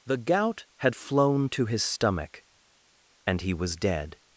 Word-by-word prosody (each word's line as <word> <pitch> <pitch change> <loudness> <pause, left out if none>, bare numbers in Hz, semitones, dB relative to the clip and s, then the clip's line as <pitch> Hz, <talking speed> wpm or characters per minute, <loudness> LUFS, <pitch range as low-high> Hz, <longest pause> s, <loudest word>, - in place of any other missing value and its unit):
The 135 0 -1
gout 195 - 0
had 130 -4 +2
flown 140 +2 +2
to 125 - 0
his 110 -4 0
stomach, - - 0 0.8
and 90 -1 0
he 95 -1 -2
was 85 0 -2
dead. 85 -4 -3
120 Hz, 150 wpm, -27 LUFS, 90-140 Hz, 0.8 s, had